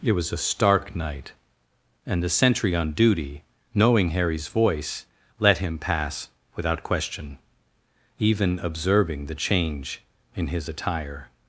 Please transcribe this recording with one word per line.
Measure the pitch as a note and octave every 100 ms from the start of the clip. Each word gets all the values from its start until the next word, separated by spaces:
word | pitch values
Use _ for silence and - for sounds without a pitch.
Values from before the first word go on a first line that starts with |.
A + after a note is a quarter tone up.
It | C3
was | F#2 E2
a | E2+
stark | - - G#2 G2 -
night, | E2 D#2 C#2+ - _ _ _ _ _ _ _ -
and | F2+
the | F2
sentry | - B2+ A#2+ G2+
on | E2+ D#2+
duty, | D2+ A2+ F2 C#2+ D2 _ _ _
knowing | G2+ A2+ A2+ F2+
Harry's | F2 F2 D#2+ D2+
voice, | A2+ A2 D2+ - - - _ _ _
let | G#2 F2+
him | F2+ D#2+
pass | - D#2+ D2 - - _ _
without | - E2 E2
question, | - E2+ - - D2+ C#2 _ _ _ _ _ _ _ _
even | G#2+ G#2 F#2+ F2+
observing | F2+ D#2+ E2+ G#2 E2+ C#2+ C#2+
the |
change | D2+ - F#2+ D#2+ D2 C2+ - _ _ _
in | - D#2
his | E2 D#2
attire. | D#2 - E2+ C#2+ C#2+ C#2+ _